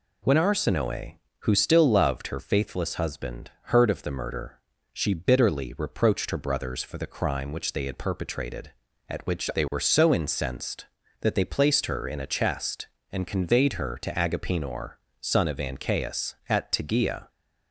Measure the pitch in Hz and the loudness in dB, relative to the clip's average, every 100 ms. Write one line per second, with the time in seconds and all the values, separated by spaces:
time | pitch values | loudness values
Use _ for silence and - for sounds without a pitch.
0 | _ _ - 147 180 202 - 85 62 55 | _ _ 2 4 4 2 2 0 0 -4
1 | 57 - _ _ - 104 - 165 151 104 | -8 -14 _ _ 2 2 6 6 6 6
2 | 76 65 - 69 - 101 107 92 85 - | 4 0 -6 -8 0 0 0 -2 -2 -2
3 | 82 - 67 58 - _ - 120 120 87 | -4 -2 -8 -8 -12 _ 2 4 4 2
4 | - 67 58 60 57 _ _ _ _ - | -2 -4 -6 -6 -10 _ _ _ _ -4
5 | 104 87 - 127 113 71 64 60 76 - | -2 0 4 6 4 2 -6 -4 -6 2
6 | 113 104 - 78 71 67 64 64 - 76 | 2 2 -2 -4 -2 -2 -2 -6 -8 -8
7 | 78 - 82 67 69 78 - 76 67 67 | -8 -2 -2 -2 -4 -4 -4 -4 -4 -4
8 | 95 90 - - 60 57 - _ _ _ | -4 -4 -6 -6 -6 -8 -12 _ _ _
9 | _ 80 - 90 - - 73 71 - - | _ -8 -4 -4 -2 -2 -2 -2 2 4
10 | 165 107 73 - 67 62 - - - _ | 6 4 0 -2 -4 -4 -10 -12 -16 _
11 | _ _ 113 101 92 - 147 143 - 62 | _ _ 0 0 -2 2 2 2 -2 -4
12 | 64 71 67 - 107 67 - - - _ | -4 -6 -6 -2 -2 -2 -8 -10 -14 _
13 | _ 95 90 98 87 120 139 - 67 60 | _ -6 -2 -2 2 4 4 0 -4 -4
14 | - 85 85 85 - 87 71 60 55 - | -6 0 0 0 -2 -2 -2 -6 -10 -14
15 | _ _ - 107 82 73 67 67 - 95 | _ _ 0 2 2 0 -4 -4 -2 -2
16 | 60 - - - - 107 - - 76 120 | -2 -6 -8 -12 -2 -2 -2 -6 -2 0
17 | 87 50 - _ _ _ _ | 0 -4 -12 _ _ _ _